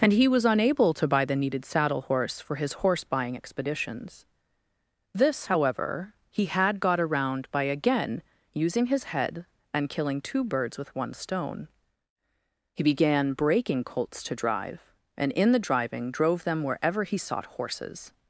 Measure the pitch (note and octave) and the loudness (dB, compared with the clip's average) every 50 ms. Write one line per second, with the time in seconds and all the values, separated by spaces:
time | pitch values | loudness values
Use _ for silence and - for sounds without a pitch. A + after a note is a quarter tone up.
0 | - G#3 G3+ G#3+ C4 C4 B3+ B3 A3 A#3 A3 G#3+ G#3+ C4 D4 - A#3 E3+ D#3 - | 6 6 6 6 6 6 4 4 4 4 4 6 4 4 4 4 4 4 4 2
1 | - C#3 C#3+ C3+ C3+ B2+ C#3 C#3 C#3 C3+ C#3 C3 C#3+ - - D#3+ D3+ D3 C#3 C3+ | 2 2 2 2 2 2 0 0 0 0 -2 -4 -8 -2 0 2 2 2 0 -2
2 | - - C#3 B2+ A#2+ A#2 - - - - D3+ C3+ D3 C#3+ - - - F#3+ F3+ - | -2 0 0 0 0 -2 -6 -10 -8 -8 -4 -4 -4 -6 -4 0 2 2 2 0
3 | - _ C3+ C3 B2+ A#2+ B2+ A#2+ - - - - C3 C#3+ D3+ - - - A2 A#2 | -2 _ -4 -2 -2 -4 -6 -10 -12 -10 -8 -6 -4 -4 -4 -4 -6 -6 -8 -10
4 | - - - - _ _ _ _ _ _ _ _ _ _ _ _ _ _ _ _ | -10 -14 -16 -20 _ _ _ _ _ _ _ _ _ _ _ _ _ _ _ _
5 | _ _ - F#3 B3+ D#4 C#4 - - - F#3+ D#3+ D3 C3 B2 - - - C#3+ D3 | _ _ 2 4 4 4 4 -2 -2 0 2 2 2 2 2 0 -4 -4 -4 -6
6 | F#3 G#3+ _ _ _ _ _ - G3+ D#3 - F#3 F#3+ G3+ G#3+ F#3+ - F#3 F3 E3+ | -8 -10 _ _ _ _ _ -2 -2 0 2 2 2 2 2 0 0 2 2 2
7 | E3+ D#3 D#3 C#3 C3+ C3 C3 C3+ C3 _ - C#3+ C#3 C#3 C#3+ D3 - A#3+ C4 A3 | 2 0 0 0 0 0 -2 -4 -4 _ -2 -2 0 0 -2 0 2 2 2 2
8 | C#3+ - A2+ - - _ _ _ _ _ _ D3+ D#3+ F3 - A#3 B3 A#3+ C4+ C4+ | 0 -2 -4 -8 -8 _ _ _ _ _ _ -2 -2 0 2 0 0 2 0 -2
9 | - - - C#3+ B2 - - E3+ F3 _ _ _ _ _ - D3 C#3+ C#3+ - - | -2 -4 -2 -2 -2 -2 -4 -10 -14 _ _ _ _ _ -2 -2 -2 -2 -2 -2
10 | D3+ C#3+ C#3 C#3 - - - C4+ C4 A3 C#3 C3+ B2+ A2+ - - C#3+ - _ C3 | -2 -2 -2 -4 -6 -4 -4 -4 -2 -2 -2 -2 -2 -4 -6 -10 -12 -8 _ -6
11 | B2+ A#2 - - - - F#3+ F#3 D3+ - - - D#3 - _ _ _ _ _ _ | -6 -6 -8 -12 -8 -6 -4 -4 -4 -4 -6 -8 -12 -14 _ _ _ _ _ _
12 | _ _ _ _ _ _ _ _ _ _ _ _ _ _ _ - D3 D3+ C#3+ - | _ _ _ _ _ _ _ _ _ _ _ _ _ _ _ 2 2 2 4 4
13 | E3 D3+ D3 C#3+ C#3 C#3 C3+ - D3 D3+ E3+ A#3 B3 - D3 B2+ B2 - - B2+ | 4 4 4 4 2 0 0 0 2 2 2 2 2 0 -2 -2 -2 -2 -4 -4
14 | A#2+ - - - - - C3 - - A#2 A2 G2 F#2+ F#2+ - - _ _ _ _ | -4 -4 -6 -14 -8 -8 -6 -2 -2 -2 -2 -2 -4 -8 -12 -14 _ _ _ _
15 | _ _ _ - C#3 C#3 - - G3 A#3 B3 B3 G3+ - C#3+ B2 A#2+ A#2 - A#2+ | _ _ _ -4 -4 -2 2 2 4 4 4 2 2 0 0 0 0 -2 -6 -6
16 | A#2+ B2 B2+ - D#3 D#3+ F3 F3 - F3 D#3+ D#3+ D3 C3+ B2+ - - E3 F#3 G#3+ | -6 -6 -2 2 2 2 2 0 -2 -2 -2 -2 -2 -2 -2 0 -2 -2 0 -2
17 | G3+ - G#3 F3+ - - - - - - - - A#2+ A2+ - - - - - - | -2 -2 -4 -4 -4 -4 -6 -6 -6 -8 -8 -8 -8 -8 -8 -8 -10 -10 -12 -14
18 | - - _ _ _ | -18 -20 _ _ _